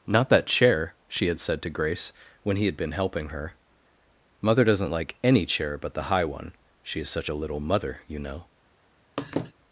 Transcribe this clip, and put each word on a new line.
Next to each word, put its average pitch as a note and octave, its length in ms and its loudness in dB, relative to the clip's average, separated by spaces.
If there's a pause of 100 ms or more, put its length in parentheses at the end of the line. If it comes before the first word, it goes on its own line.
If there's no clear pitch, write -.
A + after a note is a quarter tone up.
Not A2+ 220 4
that F#2+ 180 6
chair," F2 480 4 (120)
she - 200 -2
had E2+ 120 0
said D#2+ 240 -2
to F2+ 60 -6
Grace, D#2+ 440 -2 (300)
when G2 140 0
he G2+ 80 0
had F2 120 0
been D#2+ 160 -4
helping E2+ 360 -4
her." D2 260 -10 (880)
Mother A2+ 220 4
doesn't G2+ 280 2
like E2 320 -6
any A#2+ 220 4
chair D2 320 -4
but D2+ 160 -8
the D#2 100 -4
high F#2 220 2
one; - 300 -6 (280)
she - 180 -8
is D2 100 -2
such - 200 -4
a D#2 60 -4
little D2+ 260 -4
mother, D2+ 460 -2
you D2+ 120 -10
know." C#2+ 300 -10 (1200)